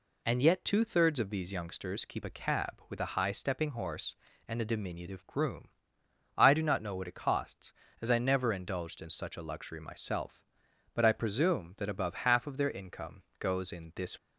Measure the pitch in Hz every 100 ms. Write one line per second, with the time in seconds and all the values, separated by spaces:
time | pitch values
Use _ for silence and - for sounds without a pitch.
0 | _ _ - 123 143 185 - 202 226 175
1 | 165 143 101 101 90 95 85 - 95 101
2 | - 107 98 - - 135 - - - 92
3 | 92 - 95 - - 131 151 117 90 78
4 | - - - _ - 117 110 110 98 85
5 | 87 95 - - 151 78 - _ _ _
6 | _ _ _ - 127 151 160 139 104 95
7 | 92 - - 80 67 - - _ - _
8 | 117 120 127 135 123 95 92 92 82 -
9 | 85 - 87 - 80 78 - 80 80 -
10 | - 101 - - _ _ _ _ _ -
11 | 113 110 107 104 175 127 85 95 101 98
12 | 90 - 123 120 - 135 143 - 95 -
13 | 82 85 _ _ 98 92 92 87 82 -
14 | 90 - _